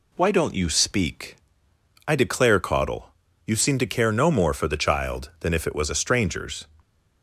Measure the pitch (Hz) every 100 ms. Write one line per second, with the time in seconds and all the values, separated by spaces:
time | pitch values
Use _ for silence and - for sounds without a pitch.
0 | _ - 185 180 139 95 85 - - 104
1 | 80 - - - _ _ _ _ _ _
2 | - 151 104 - 123 98 - 69 67 57
3 | - _ _ _ - 110 - 131 127 -
4 | 113 107 156 131 80 71 82 76 - 73
5 | 67 64 - _ 87 82 - - 76 -
6 | - 123 95 - - - - _ _ _
7 | _ _